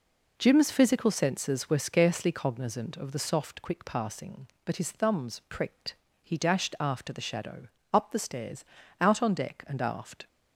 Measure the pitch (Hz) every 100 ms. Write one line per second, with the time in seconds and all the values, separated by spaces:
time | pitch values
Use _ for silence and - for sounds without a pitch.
0 | _ _ _ _ 240 285 285 - 254 254
1 | 220 - 139 - - 135 - 147 - -
2 | 170 165 180 - 139 120 123 120 113 -
3 | 139 143 - 160 - - - 175 - 127
4 | 107 - - - 135 _ - - 170 -
5 | 220 190 123 - _ - 151 _ - -
6 | _ _ _ 156 165 185 - - 147 127
7 | - 131 - 110 - - 131 _ _ 208
8 | - 220 - 127 107 - - - - _
9 | 180 214 233 165 127 - - 135 120 110
10 | - - - _ _